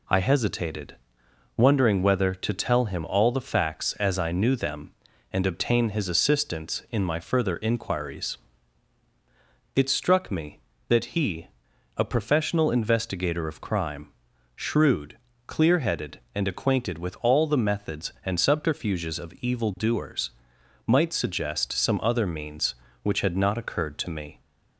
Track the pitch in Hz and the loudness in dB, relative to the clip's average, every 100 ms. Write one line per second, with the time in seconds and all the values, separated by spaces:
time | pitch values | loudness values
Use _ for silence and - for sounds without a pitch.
0 | _ 95 98 139 110 - 85 76 73 - | _ 0 4 2 2 -2 -6 -6 -12 -16
1 | _ _ _ _ _ - 127 143 120 98 | _ _ _ _ _ 2 4 6 4 4
2 | 95 95 95 92 - 101 - 123 113 92 | 4 4 2 0 -6 -4 0 2 2 -4
3 | 80 95 117 127 - 101 80 76 - - | 0 2 2 2 -2 0 0 -4 -8 -2
4 | 101 92 85 87 113 127 78 73 76 _ | -2 0 0 2 2 0 -2 -6 -12 _
5 | _ _ _ 98 95 85 - 120 117 101 | _ _ _ 0 0 -2 0 2 2 -2
6 | 92 85 - 147 - 80 78 - - 110 | -2 -2 0 0 -2 -8 -6 -10 -4 -2
7 | 92 82 - 127 101 85 110 120 - 78 | 0 -2 -2 0 0 -2 -2 -2 -2 -6
8 | 73 78 - - _ _ _ _ _ _ | -4 -8 -10 -12 _ _ _ _ _ _
9 | _ _ _ _ _ _ _ - 131 - | _ _ _ _ _ _ _ 0 0 0
10 | - 185 180 87 76 - _ _ _ 117 | 2 2 2 -4 -4 -14 _ _ _ 0
11 | - 170 127 82 - _ _ _ _ - | 2 -2 -2 -4 -10 _ _ _ _ -4
12 | 113 120 - 151 151 165 156 120 107 113 | 0 -2 2 0 2 0 2 2 2 0
13 | - 92 90 82 78 - - 104 80 73 | 0 -2 -2 -2 -4 -8 -4 -2 -2 -6
14 | 73 _ _ _ _ - - 151 156 90 | -14 _ _ _ _ -10 -2 4 4 4
15 | 71 - _ _ - - 160 175 120 82 | -2 -16 _ _ -10 2 4 4 2 -2
16 | 76 - _ 101 98 - 135 131 98 85 | -4 -10 _ -2 -2 0 0 2 0 -6
17 | 90 - 117 139 156 143 104 104 - 78 | -6 -2 2 2 4 2 2 0 -4 -10
18 | - - 95 90 - 151 - 147 107 92 | -10 -8 -4 0 2 2 0 -2 -2 -2
19 | 82 82 85 - 123 123 110 95 110 113 | -2 -6 -10 -8 -6 0 0 0 0 0
20 | 76 - - - _ _ _ _ - 131 | -4 -8 -8 -12 _ _ _ _ 2 2
21 | 170 - 104 82 76 76 - - - 104 | 2 -2 -4 -2 -4 -4 -6 -4 -2 0
22 | 110 120 98 80 76 76 - - - _ | 0 0 -2 -4 -8 -6 -6 -6 -20 _
23 | 104 98 98 87 98 113 - - 78 76 | -2 0 0 2 0 0 -4 -4 -4 -4
24 | - 78 76 - _ _ _ | -6 -6 -8 -14 _ _ _